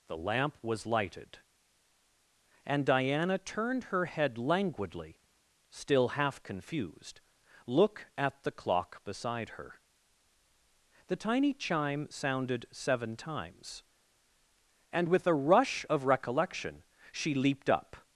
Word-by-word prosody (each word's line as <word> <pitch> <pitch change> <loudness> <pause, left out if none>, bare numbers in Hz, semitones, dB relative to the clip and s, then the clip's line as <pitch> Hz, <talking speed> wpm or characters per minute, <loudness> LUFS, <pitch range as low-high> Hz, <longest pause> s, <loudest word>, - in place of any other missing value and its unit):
The - - -8
lamp 130 - 0
was 115 -4 -4
lighted, 110 -8 -2 1.3
and 140 0 0
Diana 145 +9 +3
turned 225 +6 -3
her 185 -2 0
head 145 -8 -1
languidly, 115 - -2 0.5
still 130 -4 +2
half 140 -2 -1
confused, 95 -3 -8 0.4
look 190 - +3
at 140 0 -1
the 150 - -2
clock 90 -9 -2
beside 115 +2 -5
her. - - -14 1.3
The 185 - -1
tiny 255 +8 +2
chime 150 - -1
sounded 130 -3 -2
seven 120 -5 -1
times, 150 +4 -9 1.1
and 170 0 +1
with 180 +1 +3
a 175 - +7
rush 180 - +5
of 150 -4 +1
recollection 130 - +1 0.3
she 155 - -1
leaped 140 0 +1
up. - - +1
140 Hz, 110 wpm, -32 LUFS, 120-170 Hz, 1.3 s, a